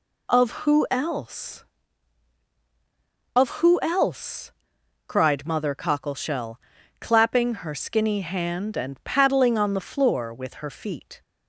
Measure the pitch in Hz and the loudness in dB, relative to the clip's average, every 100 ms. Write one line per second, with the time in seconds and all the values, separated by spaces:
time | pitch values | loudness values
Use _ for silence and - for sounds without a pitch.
0 | _ _ - 247 240 - - 302 - 247 | _ _ 0 2 2 0 2 2 2 -2
1 | 311 233 123 - - - _ _ _ _ | -2 -4 -8 -14 -14 -16 _ _ _ _
2 | _ _ _ _ _ _ _ _ _ _ | _ _ _ _ _ _ _ _ _ _
3 | _ _ _ 247 262 - 339 349 320 359 | _ _ _ 2 2 4 4 4 2 2
4 | 226 139 - - - _ _ _ _ _ | 0 -2 -14 -14 -16 _ _ _ _ _
5 | - 208 160 143 135 160 147 139 - 147 | -4 2 2 2 -2 -2 -2 -4 -2 -2
6 | - 139 - 135 113 113 _ _ _ _ | -2 -6 -4 -4 -4 -10 _ _ _ _
7 | - 226 226 254 240 214 170 147 - 220 | 2 4 4 2 0 -4 -6 -8 -2 0
8 | 214 208 160 185 170 175 208 196 131 139 | 0 -2 -4 -4 -2 -4 -4 -4 -6 -8
9 | - 277 269 269 247 226 208 196 - - | -4 2 4 4 4 2 0 -2 -4 0
10 | 269 143 117 117 127 - 147 - 214 135 | 2 2 -4 -8 -10 -8 -10 -8 -8 -8
11 | _ - _ _ | _ -20 _ _